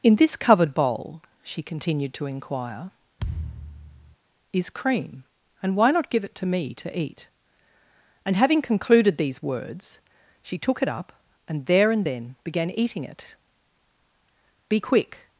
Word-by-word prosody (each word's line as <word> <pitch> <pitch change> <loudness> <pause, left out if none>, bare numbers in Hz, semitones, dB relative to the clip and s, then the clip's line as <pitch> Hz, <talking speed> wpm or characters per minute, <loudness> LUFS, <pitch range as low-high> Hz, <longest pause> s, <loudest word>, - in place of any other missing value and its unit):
"In 230 -3 +9
this 315 +8 +5
covered 175 - +6
bowl," 145 +2 -1 0.2
she 165 - -7
continued 150 -3 -3
to 145 - -5
inquire, 135 +2 -7 1.6
"is 180 -1 -1
cream, 230 - -3 0.4
and 190 0 -1
why 230 +5 +7
not 335 -1 +1
give 230 -4 0
it - - -15
to 190 -1 -5
me 180 -9 -2
to 180 - -8
eat?" 155 - -7 1.0
and 195 0 +1
having 290 +8 +5
concluded 230 -2 +5
these 135 -5 -3
words, 135 - -7 0.4
she - - -7
took 260 0 -1
it - - +2
up - - -6 0.3
and 150 -5 -6
there 200 +5 +6
and 215 -3 +1
then 125 0 -6
began 170 +1 -2
eating 230 +4 -2
it. - - -14 1.3
"Be 215 0 +2
quick - - 0
180 Hz, 145 wpm, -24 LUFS, 145-225 Hz, 1.6 s, In